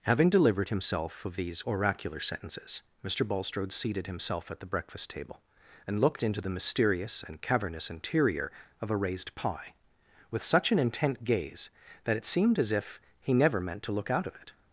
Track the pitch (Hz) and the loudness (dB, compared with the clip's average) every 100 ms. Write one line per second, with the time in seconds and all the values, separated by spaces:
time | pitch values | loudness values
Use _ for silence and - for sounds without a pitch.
0 | - 120 175 190 139 98 98 101 - 90 | 2 4 6 8 6 4 0 0 0 0
1 | 82 - 98 90 87 85 - 98 101 98 | -2 -6 -8 -4 -4 -4 -4 0 0 0
2 | 82 78 - - - - - - _ _ | -8 -2 -2 -4 -8 -10 -8 -10 _ _
3 | 95 - 104 98 95 101 98 - 117 98 | -4 -2 0 -2 -2 -4 -2 0 0 -4
4 | 90 87 - 87 - 85 92 90 - - | -6 -4 -2 -2 -6 -12 -4 -4 -4 -8
5 | - - 69 - _ _ - - - 104 | -8 -8 -10 -14 _ _ -20 -16 -4 2
6 | 135 - 113 104 95 90 - - 107 90 | 2 2 -2 -2 -4 0 0 4 2 2
7 | 104 - - 78 - 127 98 80 - 80 | -4 -6 -8 -12 -2 -2 -2 -6 -8 -8
8 | - 160 131 73 71 - - _ 107 107 | -2 2 2 0 -6 -10 -20 _ -4 -2
9 | 95 92 - - 110 80 - _ _ _ | -2 -4 -8 -4 -4 -4 -12 _ _ _
10 | _ _ - 113 - 170 - 202 120 - | _ _ -6 -2 2 2 4 2 2 2
11 | 147 127 117 107 69 - - _ - - | -2 0 0 0 0 -10 -14 _ -20 -8
12 | - 107 - 170 226 202 110 104 - - | -2 0 2 4 4 4 2 0 -2 -18
13 | _ _ - 127 151 107 90 98 - 104 | _ _ 2 6 6 4 -2 -4 -4 -4
14 | 101 135 185 - - _ _ | 0 -2 -2 -10 -20 _ _